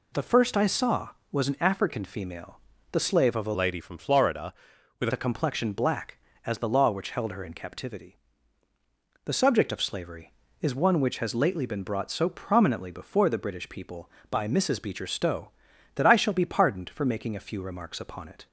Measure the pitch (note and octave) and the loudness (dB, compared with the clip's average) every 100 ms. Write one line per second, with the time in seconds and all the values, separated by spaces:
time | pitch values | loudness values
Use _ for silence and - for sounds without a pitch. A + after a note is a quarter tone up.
0 | _ - - B3 A#3+ G3+ G3+ - B3 B2+ | _ -6 4 4 6 2 0 0 0 -2
1 | - - _ C#3 C3 C#3 F3 F#3+ F#3+ - | -4 -16 _ 0 0 2 0 0 -2 -2
2 | F#2+ G#2+ F#2 F2 F2 - _ _ _ E3+ | -8 -8 -8 -8 -12 -20 _ _ _ -2
3 | - F#3 B2+ A2 G#2 G#2 F#2 F2 - F2 | 2 4 4 2 -2 0 0 -2 -10 -12
4 | - C#3 G#2 D2 E2+ _ - _ _ _ | 2 4 4 2 -8 _ -20 _ _ _
5 | A#2 B2 B2+ A2+ D3+ - A2 G2 B2+ B2+ | -2 0 -2 0 -2 -2 -4 0 -2 -2
6 | - _ _ _ - A2 A2 B2+ C3+ G2 | -10 _ _ _ -6 -4 0 4 4 2
7 | - - A2+ G2 F2 - F#2 - B2+ G2 | -6 -4 -4 -6 -10 -10 -12 -10 -10 -10
8 | F2+ _ _ _ _ _ _ _ _ _ | -14 _ _ _ _ _ _ _ _ _
9 | _ _ - - C4+ A3+ D3 G#2+ - F#2+ | _ _ -4 4 6 6 2 0 -4 -6
10 | F2 E2 E2 _ _ _ D#3 B2+ F3+ F3 | -8 -12 -16 _ _ _ -4 2 2 4
11 | C3 - A2+ A#2 D#3 F3 C3 G#2 G2 G2 | 2 0 -4 0 0 0 -4 -4 -4 -4
12 | - - F3 - - A3 F#3 G#2 F#2 F2+ | -4 -2 -2 -4 2 4 4 2 -6 -12
13 | - G3 F#3 A2 G#2 F2+ - - F2+ F2 | -2 2 2 2 -4 -6 -10 -12 -10 -12
14 | - - _ A#2+ G#2+ D#3+ F#3 G#2 G#2 F#2 | -14 -20 _ -4 0 0 0 -2 -4 -8
15 | F#2 - E3+ F#2+ - _ _ _ _ - | -8 -2 -2 -2 -8 _ _ _ _ 2
16 | D3 G#3+ - F#3 E3+ - E3+ F#2+ F2+ - | 4 6 4 0 0 4 2 2 -10 -2
17 | C#3 A2 A#2 G#2 - G2+ F#2 F2+ E2+ - | -2 0 -4 -6 -6 -8 -6 -10 -10 -10
18 | - - E2+ - - | -10 -12 -14 -18 -20